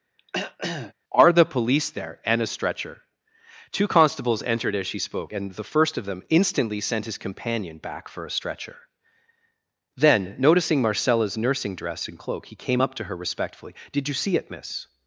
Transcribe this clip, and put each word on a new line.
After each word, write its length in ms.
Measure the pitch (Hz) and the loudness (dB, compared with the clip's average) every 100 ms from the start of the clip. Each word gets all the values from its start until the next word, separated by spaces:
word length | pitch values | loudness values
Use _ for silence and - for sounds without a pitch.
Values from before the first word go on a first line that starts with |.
| _ _ _ 185 - - 175 160 107 _ _ | _ _ _ -8 -8 -8 -8 -6 -10 _ _
Are 220 | 117 156 | 6 8
the 120 | 170 | 8
police 460 | 165 131 117 143 - | 4 2 2 0 0
there 300 | 101 85 - | -6 -8 -8
and 180 | - 117 | -2 0
a 40 | 110 | 0
stretcher?" 560 | - 92 87 82 76 _ _ _ _ - - - | -2 -4 -2 -10 -14 _ _ _ _ -20 -20 -12
Two 160 | - 202 | -2 4
constables 560 | 170 156 - 123 110 | 6 6 4 0 0
entered 320 | - 117 117 | 0 0 0
as 120 | 98 95 | 0 -2
she 120 | 101 | -6
spoke, 340 | - 98 80 | -6 -6 -6
and 200 | 104 98 | -6 -6
the 100 | 95 | -8
first 340 | 101 151 156 - | -2 2 2 0
of 80 | |
them 200 | 98 90 - | -6 -8 2
instantly 520 | 160 196 - 113 104 | 4 4 2 0 -2
sent 240 | - 110 | -2 -4
his 140 | 110 - | -4 -6
companion 600 | - 95 117 117 90 80 | -8 -6 -4 -4 -4 -8
back 300 | 85 78 - | -10 -10 -10
for 160 | - | -12
a 60 | 80 | -8
stretcher. 580 | - 87 80 - - _ _ _ _ _ _ _ _ _ _ _ | -6 -6 -8 -12 -16 _ _ _ _ _ _ _ _ _ _ _
Then, 400 | - 147 113 92 101 | 2 4 4 0 2
noticing 460 | 135 175 - 147 | 4 4 2 2
Marcella's 540 | 117 104 - 117 104 110 | 2 0 2 2 2 0
nursing 380 | 120 135 104 | -2 0 -4
dress 340 | 92 87 82 - | -4 -6 -6 -10
and 100 | 85 | -10
cloak, 300 | - 92 - | -6 -6 -8
he 80 | |
came 280 | 104 - 127 | -10 -2 0
up 140 | 131 | 0
to 100 | - | -2
her 120 | 92 90 | -8 -6
respectfully. 580 | 90 - 90 - 90 - - | -6 -4 -6 -6 -18 -16 -6
"Did 160 | 143 139 | -4 -4
you 60 | |
see 240 | 135 202 180 | -4 0 -2
it, 120 | - | -2
miss?" 380 | 85 - - - _ | -14 -10 -12 -14 _